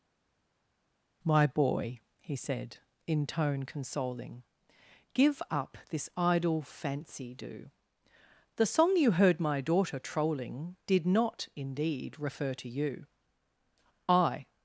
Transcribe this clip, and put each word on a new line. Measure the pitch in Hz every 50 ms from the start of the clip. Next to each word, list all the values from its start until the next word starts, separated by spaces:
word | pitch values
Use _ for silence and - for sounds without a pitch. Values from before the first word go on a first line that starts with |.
| _ _ _ _ _ _ _ _ _ _ _ _ _ _ _ _ _ _ _ _ _ _ _ _ _
"My | 165 151 151 147
boy," | 139 _ 156 143 127 - - 92 117 127 - _ _ _ _
he | _ - 143
said, | 131 - - 131 117 117 120 - - _ _ _ _ _
in | - 160 151 147 -
tone | - 165 156 147 143 135
consoling, | 135 - - 147 127 - - 147 131 127 127 123 117 113 117 123 - _ _ _ _ _ _ _ _ - - _ _ _ _
"Give | - 269 294 285 - - _
up | 165 147 135 - - - - -
this | - 147 - - _ 180
idle | 175 175 175 170 165 170 160 156
fancy, | 143 - - - - 143 139 143 165 - - - 131 120 123
do, | 127 117 120 - - - 139 _ _ _ _ _ _ _ _ _ _ - _ - _ _ _ _
The | - -
song | - - - 320 359 392
you | 359 294 247
heard | 175 165 202 185 170 156
my | 170 151 143 139
daughter | 131 147 165 185 190 - - 131
trolling | - - - 165 151 160 156 135 123 117 120 131 160 175 185 _ _ -
Did | 190 185 151
not, | 180 185 214 240 226 - - - - _
indeed, | 151 135 135 131 135 156 165 151 127 135 127 127 156
refer | 147 139 - - 147 135 131
to | - - 123
you. | 120 139 147 143 127 - 147 _ _ _ _ _ _ _ _ _ _ _ _ _ _ _ _ _ _ _ _ -
"I | 180 180 175 135 123 139 135 _ _ _